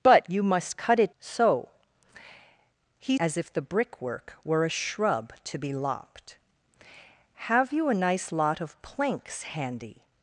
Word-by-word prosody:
"But 255 -8 +9
you 200 +3 0
must 185 -3 +1
cut 235 0 +4
it 210 -5 +4
so." 230 -3 +2 1.3
He 265 - 0
as 165 -1 0
if 170 - -4
the 165 - -1
brickwork 150 - -4
were 160 +1 +2
a - - 0
shrub 160 - -1
to - - -6
be 140 0 -5
lopped. 135 -2 -6 1.0
"Have 255 +4 +2
you 310 -1 +1
a 250 - +4
nice 185 0 0
lot 155 0 +1
of 155 -3 -9
planks 280 -3 -4
handy?" 125 -7 -8
175 Hz, 145 wpm, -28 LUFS, 145-230 Hz, 1.3 s, But